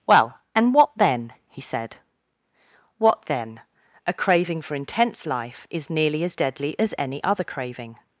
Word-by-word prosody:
"Well, - - +6 0.2
and 235 +3 +5
what 295 0 +6
then?" 120 - +2
he - - -15
said. 115 0 -6 1.0
"What 220 0 +4
then? 115 -6 -5 0.5
A - - +1
craving 175 -3 +2
for 150 - -8
intense 185 +9 -1
life 120 -4 -5
is 165 -2 -7
nearly 155 0 +1
as 175 0 -3
deadly 145 +2 -2
as 220 -1 0
any 140 0 -4
other 200 -1 +1
craving. 125 -6 -9
155 Hz, 155 wpm, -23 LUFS, 125-190 Hz, 1.0 s, Well